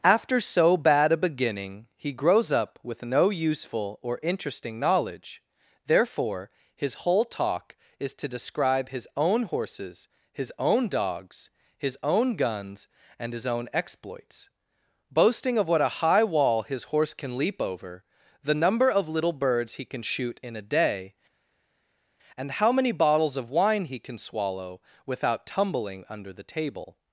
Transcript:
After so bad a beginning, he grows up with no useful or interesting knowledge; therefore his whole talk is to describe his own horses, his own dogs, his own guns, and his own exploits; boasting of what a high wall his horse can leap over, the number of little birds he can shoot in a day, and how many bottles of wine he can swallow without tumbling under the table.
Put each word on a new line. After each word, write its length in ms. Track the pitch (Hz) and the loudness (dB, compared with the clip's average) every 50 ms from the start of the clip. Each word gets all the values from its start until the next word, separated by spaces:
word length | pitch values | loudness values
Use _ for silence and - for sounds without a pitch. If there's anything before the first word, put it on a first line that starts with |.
| - | 6
After 360 | 175 214 226 - - 254 247 | 6 4 4 2 0 0 2
so 380 | - - - 180 160 170 185 | 2 2 4 4 6 6 4
bad 340 | 170 139 156 147 143 151 156 | 6 4 4 6 6 6 4
a 60 | 160 | 4
beginning, 680 | 156 165 175 147 127 127 117 104 101 98 95 98 104 113 _ _ | 2 0 -2 0 0 -2 -2 -2 -4 -8 -10 -12 -14 -18 _ _
he 160 | _ - 143 | _ -8 -8
grows 400 | 135 117 135 160 196 220 214 147 | -6 0 2 4 4 4 4 2
up 280 | 147 120 107 - _ - | 0 0 0 -2 _ -14
with 220 | - 123 117 - 123 | -10 -10 -8 -8 -6
no 260 | 120 127 139 170 208 | 0 2 4 4 4
useful 720 | 208 165 160 156 151 - - - - 113 104 101 104 - | 2 0 0 0 0 -2 -4 -4 -4 -4 -4 -4 -6 -6
or 180 | - 123 120 - - | -6 -6 -6 -2 -2
interesting 560 | 165 190 190 - 147 - - - 120 110 113 | -4 -2 -2 -4 -6 -6 -6 -8 -8 -6 -2
knowledge; 640 | 131 160 190 175 120 98 87 85 - - - - _ _ _ _ _ _ _ _ _ | 0 0 2 0 0 -2 -8 -10 -14 -18 -18 -18 _ _ _ _ _ _ _ _ _
therefore 640 | - 156 190 240 226 - - 131 110 101 92 98 - _ _ _ _ _ | 4 4 4 4 2 -2 -4 -2 -2 -2 -4 -8 -10 _ _ _ _ _
his 300 | _ 147 135 - - - | _ -4 -4 -4 -2 0
whole 180 | 175 180 202 233 | 2 2 2 2
talk 520 | 233 - - 135 107 90 90 _ _ - _ _ _ _ _ | 0 -2 -2 -2 -2 -2 -4 _ _ -20 _ _ _ _ _
is 160 | 139 135 - | -8 -6 -6
to 120 | - - | -6 -6
describe 640 | 135 123 123 - - _ - 139 131 131 135 127 120 | -6 -4 -4 -6 -4 _ 0 2 2 2 0 -2 -4
his 180 | 135 127 113 - _ | -6 -8 -8 -6 _
own 280 | 147 151 175 208 240 240 | 0 2 2 2 2 0
horses, 640 | 170 160 131 110 - - - 98 90 90 - - _ _ _ _ _ _ | -2 -2 -4 -4 -4 -6 -8 -8 -10 -10 -14 -18 _ _ _ _ _ _
his 180 | - 131 117 - | -6 -6 -6 -4
own 300 | - 127 151 196 254 254 | -2 0 2 2 2 0
dogs, 640 | 185 139 117 101 95 87 87 95 92 - - - - _ _ _ _ _ | 0 0 0 0 -2 -4 -6 -10 -12 -12 -12 -12 -14 _ _ _ _ _
his 220 | _ - 135 127 - | _ -4 -4 -4 -2
own 340 | - 147 170 208 254 262 214 | 0 2 2 2 2 0 0
guns, 520 | 143 135 120 110 101 98 98 98 98 - _ _ _ _ - - _ | 0 0 0 0 -4 -8 -8 -10 -12 -14 _ _ _ _ -20 -12 _
and 120 | 120 120 | -8 -6
his 140 | 120 117 113 | -6 -4 -2
own 240 | 127 120 120 120 - - | -2 -2 -2 -4 -2 -4
exploits; 760 | 165 180 - - _ - 101 90 - _ _ - - - _ _ _ _ _ _ _ _ _ _ _ _ _ | -4 -4 -4 -10 _ -10 -12 -12 -12 _ _ -16 -16 -16 _ _ _ _ _ _ _ _ _ _ _ _ _
boasting 480 | 131 151 180 226 233 - - 262 240 226 | 2 4 4 4 4 2 -2 0 0 0
of 80 | 190 | 2
what 140 | 160 170 156 | 2 2 2
a 180 | 143 123 - - | 2 0 0 0
high 240 | 165 160 175 208 226 | 2 4 4 4 4
wall 400 | 202 165 151 143 127 113 113 110 | 4 2 2 4 4 2 0 -2
his 220 | - 139 123 - | -4 -6 -6 -4
horse 280 | - - 151 156 147 - | -2 0 0 0 0 -2
can 240 | - - 127 123 | -6 -6 -6 -2
leap 240 | 127 147 196 196 - | -2 -2 -2 -2 -4
over, 420 | 117 98 92 87 - 90 90 92 _ _ _ _ _ _ _ _ | -4 -4 -4 -8 -10 -12 -14 -14 _ _ _ _ _ _ _ _
the 140 | _ 143 151 | _ -2 0
number 340 | 151 160 180 220 233 262 262 | 2 4 2 4 4 2 4
of 180 | 208 202 180 | 4 2 0
little 260 | 151 156 160 156 175 165 | 0 -2 0 0 0 0
birds 420 | 135 139 131 123 120 120 113 - | 0 0 2 2 2 0 -4 -6
he 100 | - 127 | -10 -10
can 160 | _ - 120 | _ -8 -6
shoot 380 | 110 - - - 127 120 117 - | -4 -4 -4 -2 -4 -6 -6 -10
in 140 | - 120 113 | -12 -12 -12
a 80 | 110 104 | -12 -6
day, 500 | 104 143 156 170 139 107 95 92 95 _ _ _ _ _ _ _ _ _ _ _ _ _ _ _ _ _ _ _ _ _ _ _ - - | -2 0 2 2 2 0 -4 -8 -12 _ _ _ _ _ _ _ _ _ _ _ _ _ _ _ _ _ _ _ _ _ _ _ -20 -12
and 180 | - 135 143 135 | -10 -8 -8 -2
how 200 | - 208 233 254 | 2 4 4 4
many 200 | 262 262 254 202 | 4 2 2 2
bottles 440 | 147 160 151 151 156 160 147 131 | 4 4 4 6 4 2 2 0
of 140 | 135 120 117 | -4 -6 0
wine 340 | 127 160 190 214 214 208 185 | 2 2 4 4 2 0 -2
he 140 | 131 131 117 | -4 -8 -10
can 180 | - - 123 | -10 -10 -8
swallow 640 | 107 - - - 110 101 98 95 95 92 90 90 - _ _ _ _ _ | -8 -8 -6 -4 -2 -2 -2 -2 -4 -8 -10 -10 -12 _ _ _ _ _
without 400 | - 127 - - 123 117 - _ | -6 -4 0 0 0 0 0 _
tumbling 580 | - - 190 202 202 160 127 107 98 95 95 92 - | -4 0 0 0 2 0 -2 -2 -4 -6 -10 -10 -12
under 240 | 107 104 98 98 92 | -12 -10 -10 -12 -12
the 100 | 98 95 | -14 -16
table. 540 | - - 156 156 147 101 95 82 - _ _ _ _ | -8 -6 -4 -4 -4 -6 -8 -12 -12 _ _ _ _